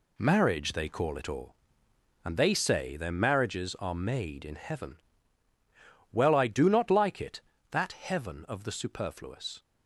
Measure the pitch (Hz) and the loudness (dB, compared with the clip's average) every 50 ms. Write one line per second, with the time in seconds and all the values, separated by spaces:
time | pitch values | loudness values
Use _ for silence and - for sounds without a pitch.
0 | _ _ _ - 104 135 185 214 196 123 87 73 73 - - 82 80 78 - - | _ _ _ 0 2 4 4 6 4 4 2 0 -4 -4 -4 -4 -4 -4 -4 -4
1 | 87 80 71 73 - - 71 65 62 - _ _ _ _ _ _ _ _ _ _ | -4 -4 -4 -6 -6 -6 -6 -8 -8 -14 _ _ _ _ _ _ _ _ _ _
2 | _ _ _ _ _ 85 82 90 147 190 202 - - - 110 78 65 64 69 76 | _ _ _ _ _ -6 0 2 2 2 2 0 2 2 2 0 0 -6 -8 -6
3 | 82 85 87 87 104 131 143 139 127 101 - 92 90 92 - - 101 90 87 87 | -4 -4 0 2 2 4 4 2 2 0 -2 -6 -6 -6 -8 -6 -6 -4 -4 -2
4 | 90 107 135 135 101 80 71 71 76 78 76 - - - 160 143 - 71 - _ | -2 -2 -2 -4 -4 -6 -8 -10 -10 -12 -12 -12 -8 -8 -8 -8 -8 -12 -14 _
5 | _ _ _ _ _ _ _ _ _ _ _ _ _ _ _ _ - - - _ | _ _ _ _ _ _ _ _ _ _ _ _ _ _ _ _ -20 -20 -20 _
6 | _ _ - - 135 151 156 139 131 120 101 131 151 190 208 233 233 - 185 208 | _ _ 2 4 6 6 6 6 4 2 4 4 6 6 6 4 4 6 4 4
7 | 208 190 - - - - - - _ _ _ _ _ _ - 151 180 - - - | 4 2 0 -6 -10 -10 -10 -16 _ _ _ _ _ _ -4 -4 -4 -4 -8 -14
8 | - - 190 175 120 92 71 71 - - 110 98 104 107 - - - 113 _ - | -6 -4 -4 -4 -4 -6 -10 -10 -10 -10 -10 -8 -6 -8 -6 -6 -8 -8 _ -4
9 | 104 90 - - - 65 - - - - - - _ _ _ _ _ | -6 -6 -6 -10 -16 -16 -14 -10 -10 -10 -10 -12 _ _ _ _ _